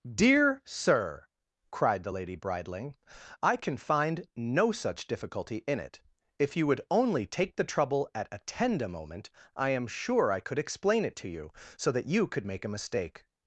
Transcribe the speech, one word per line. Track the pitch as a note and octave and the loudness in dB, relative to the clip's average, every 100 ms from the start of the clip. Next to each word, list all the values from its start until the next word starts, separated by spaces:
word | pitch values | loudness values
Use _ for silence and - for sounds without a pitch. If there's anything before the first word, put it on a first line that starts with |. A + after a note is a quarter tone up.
| B2 | -8
'Dear | A2 A#3 C#4+ C#4+ C4+ | 4 6 8 4 2
Sir,' | - - - C3 F2+ C#2+ _ _ _ _ _ | -8 -2 4 4 2 -6 _ _ _ _ _
cried | - B2+ G2 | 2 2 2
the | F#2+ | -2
lady | F#2+ F#2 F2+ | -6 -6 -6
bridling, | G2 F2+ F2 F2+ C#3 - _ - - - | -4 -4 -6 -8 -10 -14 _ -20 -20 -2
'I | E3+ B3 | 0 0
can | - C3 | -2 -6
find | - D3+ D#3 E3 - | 0 2 2 -2 -6
no | - A#2 C#3+ A3+ | -6 0 2 2
such | G#3 - E2+ - | 2 -4 -4 -6
difficulty | A2+ F#2 G2+ - A2 - | -6 -4 -8 -6 -6 -4
in | C3 | -4
it. | C2 - _ _ _ _ | -4 -16 _ _ _ _
If | C#3+ E3+ | 0 2
you | D3 | 2
would | C#3 - | 2 2
only | G3 B3+ D#3 G2+ | 2 4 2 -2
take | - F#3+ - | -2 -2 0
the | F3 | -2
trouble | - C#3 C#3 C#3 A2 | 0 2 0 -2 -6
at | G#2 | -8
attend | G#2 - - B3 G3 | -8 -12 -2 0 0
a | G#2 | -2
moment, | E2+ D#2 F2 - _ - - | -6 -10 -12 -14 _ -16 -2
I | C3+ | 0
am | C3 A#2 | 0 -2
sure | - - A#3+ B2+ | -6 0 2 2
I | F#2+ | 0
could | - C3 | -2 -4
explain | D3 - G3 A3 | -4 -2 0 2
it | D#3 - | 0 -4
to | G2 | -8
you, | E2 D2+ - - - | -8 -10 -16 -20 -2
so | D#3 | 0
that | B2 B2+ | 2 2
you | G3+ F3 | 0 2
could | - G2 | -2 -4
make | F#2+ | -6
a | A2 | -6
mistake. | G#2 - A2 E2+ - _ _ | -6 -4 -2 -4 -10 _ _